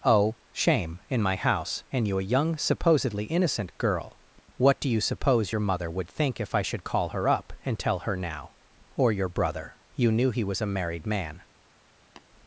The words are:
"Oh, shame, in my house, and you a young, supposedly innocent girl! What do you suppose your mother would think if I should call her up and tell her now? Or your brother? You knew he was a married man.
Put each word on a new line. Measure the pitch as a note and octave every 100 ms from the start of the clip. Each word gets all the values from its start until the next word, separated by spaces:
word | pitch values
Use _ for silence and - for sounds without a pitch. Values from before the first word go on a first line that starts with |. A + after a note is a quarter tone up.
"Oh, | C#3 A2 G#2 A2+ _
shame, | - - C3+ E2 E2+ -
in | B2+
my | G2+
house, | F#2+ C3+ F#2 F2 - -
and | C3 G#2+
you | F#2+
a |
young, | G2 B2 D#3+ D#3
supposedly | - C#3 E3 D3+ B2+ G#2
innocent | A2 E3 F3 - F#2+ _
girl! | G#2+ F2 - - - - - -
What | C3 C#3
do | C3+
you | A2
suppose | - G#2 C#3+ A#2+ G#2
your | G#2+
mother | G#2 F2+ E2+
would | F2 F2
think | - D3 -
if | G#2+
I | A2
should | G2 G#2
call | - G#2 E2+
her | F#2+ G#2+
up | C#3 - -
and | - A2+
tell | - F#2
her | -
now? | F#2 F2 D2+ C2+ _ _ _ -
Or | - B2+
your | G2+ F#2+
brother? | F2 E2+ D#2+ D#2 - _
You | - A#2
knew | A2 B2+
he | A2+
was | G2 F#2+
a |
married | G#2 G2 E2+ E2+
man. | D#2 G#2 D#2+ D#2+ - _ _ _ _ _ _ - _ -